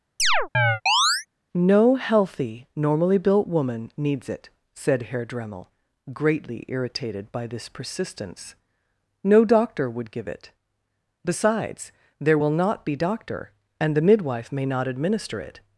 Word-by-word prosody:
"No 200 +8 +6
healthy, 155 - -1
normally 155 +5 +2
built 200 +1 +3
woman 125 -9 -3
needs 145 -4 -3
it," - - -9 0.2
said 130 -2 -1
Herr 120 +1 -6
Dremmel, 110 -6 -10 0.5
greatly 145 -5 -2
irritated 120 -5 -6
by 120 -2 -7
this 120 -1 -10
persistence. 180 +8 -9 0.7
"No 210 +3 +8
doctor 225 - +2
would 120 -1 -9
give 120 -2 -10
it. - - -13 0.7
Besides, 210 +4 -1 0.3
there 155 +1 +4
will 150 0 +2
not 180 +8 0
be 150 - -2
doctor, 170 - -5 0.3
and 155 0 +1
the 150 - +3
midwife 150 - +3
may 135 -1 -3
not 130 -1 -2
administer 140 - -3
it. - - -15
150 Hz, 125 wpm, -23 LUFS, 120-190 Hz, 0.7 s, No